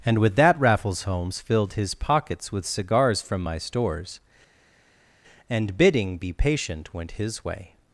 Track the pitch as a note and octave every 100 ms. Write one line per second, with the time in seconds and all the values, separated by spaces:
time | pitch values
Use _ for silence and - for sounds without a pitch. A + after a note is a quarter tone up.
0 | A#2+ A2+ A2 G2 D#3+ E3 B2+ G#2 G#2 F2+
1 | - F#2 F2 - - A2+ G2+ - G2 -
2 | - D3+ - - - G2+ - - F#2 A2
3 | C3+ G2+ - G2 E2+ D#2+ - B2 A2+ D#2+
4 | F#2 - _ _ _ _ _ _ _ _
5 | _ _ - - _ A2+ G#2 F#2+ F#3 C#3
6 | F#2+ F2+ F2+ - C#3 D3+ - D#2+ D#2 F2
7 | E2 - G#2+ - F2 E2+ - _ _